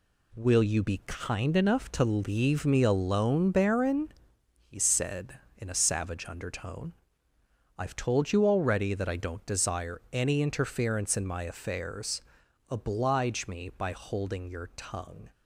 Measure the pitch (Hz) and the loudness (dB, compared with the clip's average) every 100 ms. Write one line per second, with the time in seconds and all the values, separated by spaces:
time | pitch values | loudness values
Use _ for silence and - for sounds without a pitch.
0 | _ _ _ 113 120 117 107 107 101 98 | _ _ _ 0 6 6 6 2 2 -2
1 | - - - 107 131 180 196 254 - - | -4 -8 -2 0 2 4 4 2 -2 0
2 | 120 107 101 104 131 147 143 135 120 98 | 2 2 0 2 2 2 4 4 6 4
3 | 92 101 113 147 185 190 196 233 262 277 | 2 2 2 4 4 4 4 2 2 0
4 | 311 - _ _ _ _ _ 95 - - | -2 -10 _ _ _ _ _ -2 0 0
5 | 87 92 98 - _ _ 90 90 - 82 | -2 -6 -10 -16 _ _ -6 -2 0 0
6 | 85 87 - 85 90 - 92 98 170 - | -4 -8 -8 -10 -10 -10 -12 -10 -12 -14
7 | _ _ _ _ _ _ _ - 92 - | _ _ _ _ _ _ _ -10 -10 -4
8 | - 127 151 208 208 202 139 104 98 98 | 0 2 4 4 6 4 4 2 0 0
9 | 90 87 92 82 - 98 - 87 85 87 | -2 -2 -4 -8 -4 -2 0 -2 -6 -10
10 | _ 123 131 143 147 - 135 - 117 110 | _ -2 0 2 0 0 -2 0 0 0
11 | 101 - 95 87 87 - - 87 87 101 | 0 -2 -2 -4 -6 -8 -6 -6 -6 -8
12 | - - - _ _ _ _ 120 - 104 | -8 -8 -10 _ _ _ _ -6 -4 0
13 | 127 135 123 113 - 87 90 - 95 90 | 2 2 0 -4 -8 -10 -10 -6 -6 -6
14 | - 104 98 95 90 90 87 - - 98 | -6 -4 -2 -4 -6 -8 -10 -12 -10 -10
15 | - 87 - _ | -10 -16 -20 _